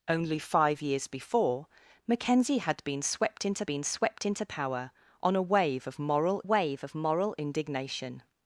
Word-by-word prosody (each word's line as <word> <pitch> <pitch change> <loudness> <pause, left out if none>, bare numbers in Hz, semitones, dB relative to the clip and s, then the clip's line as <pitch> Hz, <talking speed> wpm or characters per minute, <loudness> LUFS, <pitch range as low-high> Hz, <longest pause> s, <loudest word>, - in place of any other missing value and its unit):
Only 165 -2 +1
five 150 0 +3
years 140 -2 -1
before, 135 - 0 0.4
Mackenzie 250 +3 +4
had 155 -10 -2
been 140 -1 -3
swept 220 +8 0
into 200 +1 -1
been 145 -3 -3
swept 225 +7 -1
into 205 +1 -1
power 130 -7 -4 0.3
on 185 +2 +3
a 190 - +3
wave 180 -9 +2
of 130 - -9
moral 150 +6 +1
wave 185 -10 +1
of 140 - -10
moral 160 +6 0
indignation. 140 -4 -4
155 Hz, 155 wpm, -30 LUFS, 140-200 Hz, 0.4 s, Mackenzie